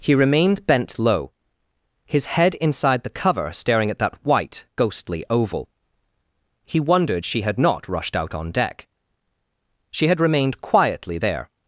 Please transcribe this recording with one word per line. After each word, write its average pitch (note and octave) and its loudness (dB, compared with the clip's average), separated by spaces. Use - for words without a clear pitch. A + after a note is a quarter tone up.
He C#3+ 2
remained D3+ 2
bent B2+ 0
low, G2+ 0
his C#3+ 0
head F3 2
inside C#3+ 0
the - -12
cover F#2 -2
staring A2 0
at - -8
that - -2
white B2 -2
ghostly F2+ -2
oval. G2+ -2
He - -2
wondered D3 2
she A2 -2
had G#2 -2
not C3+ 0
rushed F2 -6
out D#2+ -4
on E2 -6
deck. - -4
She - 0
had E3+ 2
remained D3 2
quietly G2 0
there. E2 -2